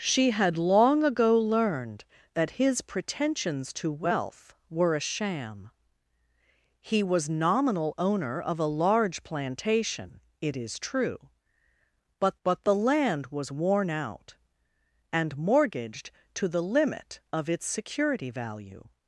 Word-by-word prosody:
She 260 -1 +5
had 190 -7 +2
long 220 - +6
ago 235 -5 +5
learned 205 - 0 0.3
that 160 -1 -1
his 265 0 +3
pretensions 185 - -3
to 165 -4 -3
wealth 165 +4 -3
were 165 0 +1
a - - -1
sham. 135 - -5 1.1
He 215 -2 0
was 180 -5 0
nominal 165 - +1
owner 180 - -1
of 170 0 -3
a 160 - +1
large 180 +5 +2
plantation, 155 - -3 0.2
it 150 -3 -3
is 115 -4 -7
true; 260 -3 -3 0.9
but 195 -1 +1
but 180 +2 0
the 205 - +5
land 235 - +2
was 145 -2 -7
worn 185 +5 +1
out, 155 - -7 0.7
and 160 -3 -1
mortgaged 150 - +1 0.3
to 195 - 0
the 170 -1 -1
limit 275 - 0
of 160 +1 -3
its 170 - -2
security 265 - -2
value. 105 -6 -10
175 Hz, 125 wpm, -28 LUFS, 150-220 Hz, 1.1 s, long